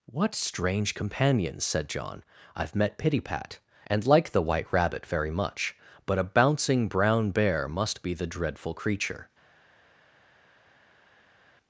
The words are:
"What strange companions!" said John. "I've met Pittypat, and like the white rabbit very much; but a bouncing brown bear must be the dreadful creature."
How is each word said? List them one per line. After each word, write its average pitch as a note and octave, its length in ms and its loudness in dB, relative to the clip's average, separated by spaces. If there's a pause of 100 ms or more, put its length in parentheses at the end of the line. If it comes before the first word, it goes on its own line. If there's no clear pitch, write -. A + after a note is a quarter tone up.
"What F#3 300 -2
strange F#2+ 600 -2
companions!" G#2 680 0
said D2+ 240 -2
John. G1+ 360 -8 (320)
"I've E2 200 -6
met G#2 220 0
Pittypat, - 600 -4 (280)
and G#2+ 200 0
like D#3 240 6
the G2 100 4
white D#2+ 300 0
rabbit F2 340 0
very D#2 260 -2
much; - 440 -4 (300)
but F#2+ 140 2
a F#2 40 0
bouncing B2+ 640 2
brown G#2+ 440 2
bear F2 360 0
must F2+ 340 -4
be F2+ 120 -4
the F2 140 -4
dreadful E2 460 -4
creature." - 560 -6 (2500)